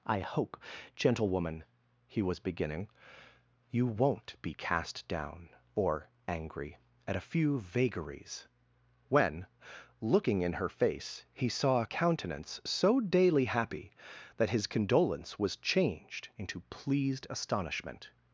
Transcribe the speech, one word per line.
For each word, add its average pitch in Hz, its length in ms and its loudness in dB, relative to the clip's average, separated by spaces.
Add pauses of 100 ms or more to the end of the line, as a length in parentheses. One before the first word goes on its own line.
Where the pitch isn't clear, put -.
'I 104 160 0
hope, - 400 -4 (340)
gentlewoman,' 92 680 2 (440)
he - 140 -2
was 90 180 0
beginning, 85 500 -4 (800)
'you 120 160 2
won't 117 560 0
be 82 120 -6
cast - 540 -4
down, 82 420 -6 (260)
or 82 340 0 (180)
angry, 80 500 -6 (300)
at 95 80 -2
a 95 60 -2
few 147 380 0
vagaries' 90 880 -4 (600)
when, 95 360 2 (540)
looking 113 420 2
in 87 120 2
her 90 160 -2
face, - 640 -2
he 127 160 0
saw 131 320 2
a 110 40 -2
countenance 104 800 -2
so 233 360 4
daily 180 460 4
happy, 107 460 -2 (460)
that 104 140 4
his 107 160 2
condolence 107 720 2
was 101 160 2
changed - 800 -2
into 90 320 -8
pleased 135 600 -2
astonishment. - 840 -4 (220)